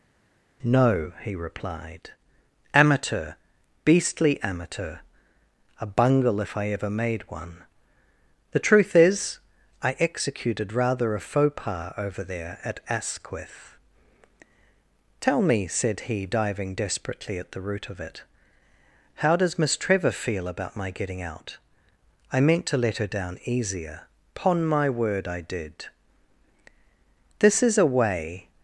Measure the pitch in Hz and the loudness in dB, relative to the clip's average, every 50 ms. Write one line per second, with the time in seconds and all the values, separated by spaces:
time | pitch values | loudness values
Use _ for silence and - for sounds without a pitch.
0 | _ _ _ _ _ _ _ _ _ _ _ _ 127 120 123 131 131 120 101 85 | _ _ _ _ _ _ _ _ _ _ _ _ 0 2 4 6 6 6 4 2
1 | 78 87 - - - 107 98 87 85 80 _ - - 95 85 80 78 80 85 82 | -2 -6 -10 -10 -8 -8 -6 -6 -8 -8 _ -8 -8 -8 -8 -8 -10 -14 -16 -16
2 | - - - _ _ _ _ _ _ _ _ _ _ _ - 143 151 151 143 131 | -18 -20 -20 _ _ _ _ _ _ _ _ _ _ _ 6 6 6 6 4 0
3 | - - 117 92 80 78 - _ _ _ _ _ _ _ _ _ _ 156 165 175 | -2 -4 -4 -4 -4 -8 -12 _ _ _ _ _ _ _ _ _ _ 4 4 4
4 | 165 - - - 165 151 143 - - 98 92 87 82 - - - 95 78 78 - | 4 -2 -2 0 2 2 2 0 -2 -4 -4 -6 -8 -10 -8 -8 -8 -8 -10 -14
5 | - _ _ _ _ _ _ _ _ _ _ _ _ _ _ - 113 104 98 - | -18 _ _ _ _ _ _ _ _ _ _ _ _ _ _ -10 -10 0 2 4
6 | 120 127 135 135 127 120 104 101 101 - - 107 104 104 104 98 - 101 104 107 | 6 6 6 4 4 2 0 0 -4 -4 -4 -4 -2 -2 -4 -4 -4 -4 -2 -2
7 | 117 117 113 101 - - - 85 82 87 85 - - _ _ _ _ _ _ _ | -2 -2 -4 -6 -8 -10 -12 -10 -10 -12 -14 -18 -20 _ _ _ _ _ _ _
8 | _ _ _ _ _ _ _ _ _ _ - 151 - - 220 214 190 - - 170 | _ _ _ _ _ _ _ _ _ _ -4 -2 4 6 6 6 6 6 6 8
9 | 165 185 202 202 - - - - _ _ _ _ _ _ _ _ - 127 131 - | 8 8 6 0 -6 -8 -10 -12 _ _ _ _ _ _ _ _ -4 -4 0 0
10 | 165 165 - - - - - - - 120 107 - 107 95 107 123 123 123 131 127 | -2 -2 -2 -6 -6 -6 -6 -4 -2 0 0 0 -2 -2 0 0 0 0 0 0
11 | 123 113 107 101 - - - 147 147 147 147 - - - 95 85 85 87 - - | 0 -2 -2 -4 -6 -2 2 2 2 2 2 -2 -6 -6 -4 -4 -6 -8 -8 -6
12 | 104 101 92 - 95 92 92 85 82 85 90 - - 120 - - _ - 120 110 | -6 -6 -6 -8 -8 -8 -8 -8 -8 -8 -10 -8 -8 -8 -8 -8 _ -4 -4 -4
13 | - - - - - - 120 - - - - - - - - _ _ _ _ _ | -4 -6 -10 -10 -12 -10 -10 -10 -10 -14 -18 -20 -20 -20 -20 _ _ _ _ _
14 | _ _ _ _ - _ _ _ - _ _ _ _ _ _ _ _ _ _ _ | _ _ _ _ -20 _ _ _ -20 _ _ _ _ _ _ _ _ _ _ _
15 | _ _ _ _ - 254 285 262 202 165 120 107 95 87 - - - 117 104 - | _ _ _ _ 0 2 2 4 4 4 2 2 0 -4 -4 -2 0 0 -2 -2
16 | - - 117 101 95 95 117 113 107 104 98 101 98 95 92 - 107 92 - - | -4 -4 -4 -4 -2 -2 -2 0 0 -2 -2 -4 -6 -6 -4 -4 -4 -4 -4 -6
17 | _ - - _ - - 101 90 90 _ - 95 92 101 101 101 - - 98 87 | _ -10 -10 _ -8 -8 -8 -8 -8 _ -10 -8 -6 -6 -6 -6 -8 -12 -12 -12
18 | 85 - - - - _ _ _ _ _ _ _ _ _ _ _ _ _ _ _ | -12 -14 -14 -18 -20 _ _ _ _ _ _ _ _ _ _ _ _ _ _ _
19 | _ _ _ - - 151 170 175 185 170 - - 160 143 - - - - 190 185 | _ _ _ 0 2 2 4 4 2 0 2 0 0 0 0 -4 2 2 4 4
20 | 180 127 104 - - 123 107 95 87 90 87 - 95 95 - 104 98 95 90 - | 4 0 -2 0 -4 -2 -2 -2 -4 -6 -6 -6 -8 -8 -6 -6 -8 -6 -6 -6
21 | 101 92 92 92 90 85 76 - _ - - - _ _ _ _ _ _ _ _ | -6 -6 -6 -8 -8 -8 -10 -12 _ -18 -18 -18 _ _ _ _ _ _ _ _
22 | _ _ _ _ _ _ - 131 139 156 165 175 - - - 131 120 113 101 - | _ _ _ _ _ _ 2 4 4 4 4 2 0 -2 0 0 0 0 0 -2
23 | 110 95 - 101 92 90 90 - - 127 123 123 117 98 98 90 80 78 78 - | -4 -2 -2 -4 -4 -6 -8 -8 -6 -4 -2 -2 -2 -4 -6 -8 -8 -10 -14 -16
24 | - _ _ _ _ _ _ - - 190 180 170 165 160 156 147 147 139 123 117 | -20 _ _ _ _ _ _ -2 0 2 2 2 2 2 2 2 2 0 0 0
25 | 117 107 101 98 90 92 87 87 82 - 92 87 78 78 - - - - _ _ | 0 0 0 -2 -4 -4 -8 -8 -8 -8 -8 -8 -8 -10 -14 -16 -20 -20 _ _
26 | _ _ _ _ _ _ _ _ _ _ _ _ _ - _ _ _ _ _ _ | _ _ _ _ _ _ _ _ _ _ _ _ _ -20 _ _ _ _ _ _
27 | _ _ _ _ _ _ _ _ - 214 - - 247 233 214 220 180 143 127 127 | _ _ _ _ _ _ _ _ 4 6 6 6 2 2 4 4 4 4 4 4
28 | 117 107 95 85 78 80 87 95 - _ _ _ | 2 2 2 -2 -4 -6 -10 -12 -16 _ _ _